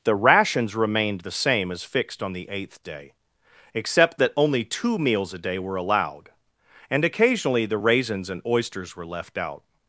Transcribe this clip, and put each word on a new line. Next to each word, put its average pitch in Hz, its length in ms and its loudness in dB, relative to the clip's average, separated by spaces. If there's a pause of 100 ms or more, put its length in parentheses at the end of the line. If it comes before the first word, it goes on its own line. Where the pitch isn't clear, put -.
The 110 120 4
rations 120 600 4
remained 107 460 0
the 92 100 -12
same 101 400 0
as 87 120 -8
fixed - 400 -4
on 95 100 -6
the 90 160 -10
eighth 98 340 -12
day, 71 300 -14 (600)
except 165 440 2
that 131 180 2
only 147 280 2
two 233 340 -4
meals 104 360 0
a 92 40 -12
day 92 220 -6
were 95 160 -6
allowed, 90 540 -2 (600)
and 143 160 0
occasionally 165 600 2
the 107 120 -2
raisins 107 540 2
and 87 160 -8
oysters 113 500 -2
were 87 100 -12
left 85 300 -10
out. 78 260 -6 (260)